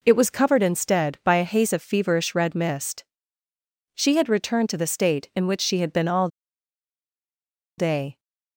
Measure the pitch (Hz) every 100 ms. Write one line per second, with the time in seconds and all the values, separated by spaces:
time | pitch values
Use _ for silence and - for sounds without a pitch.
0 | - 226 247 - 277 269 190 175 - 185
1 | 147 - - 175 175 214 226 170 - 202
2 | 190 170 - 175 170 170 170 143 - -
3 | _ _ _ _ _ _ _ _ _ -
4 | 277 302 302 214 - 233 220 170 165 -
5 | 185 147 - - 185 196 - 180 170 170
6 | 165 180 185 _ _ _ _ _ _ _
7 | _ _ _ _ _ _ _ - 170 151
8 | 139 - _ _ _